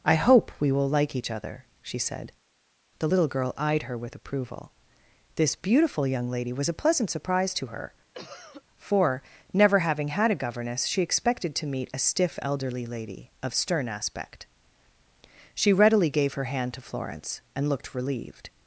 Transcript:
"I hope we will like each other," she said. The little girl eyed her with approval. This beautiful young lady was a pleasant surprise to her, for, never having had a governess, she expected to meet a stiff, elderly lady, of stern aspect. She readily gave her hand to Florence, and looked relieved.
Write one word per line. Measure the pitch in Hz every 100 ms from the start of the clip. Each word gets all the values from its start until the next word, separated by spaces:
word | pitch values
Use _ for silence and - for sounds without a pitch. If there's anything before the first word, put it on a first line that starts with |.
"I | -
hope | 160 190 262 - -
we | 143
will | 135 139
like | 147 147
each | 127 -
other," | 110 78 107 _ _
she | - 127
said. | - - - _ _ _ _ _ _ _
The |
little | 156 185 151
girl | 135 127 -
eyed | 151 156
her | 127 120
with | 120
approval. | - - 139 123 - - _ _ _ _ _ _
This | - 151 -
beautiful | 185 254 330 - 135
young | 127 123
lady | 123 123
was | 123 143
a |
pleasant | 165 302 - 208
surprise | 156 - 185 190
to | - 120
her, | 104 - _ _ - - - - - _ _
for, | - 202 156 127 - - _
never | 185 208 190
having | 165 151 147
had | 151 220
a | 170
governess, | 123 120 120 123 -
she | -
expected | 175 - 240 247 165
to | - 147
meet | 135 -
a | 139
stiff, | - - 180 -
elderly | 135 143 131 123
lady, | 117 117 110 104 120 _
of | 127
stern | - - 165 123
aspect. | 104 - - - - - _ _ _ _ _ _ _ - - -
She | - 208
readily | 190 214 214 165
gave | 151 139
her | 139
hand | 123 135 123
to | 127
Florence, | - 120 107 78 - - _
and | 139 147
looked | 139 -
relieved. | 127 131 131 - - - _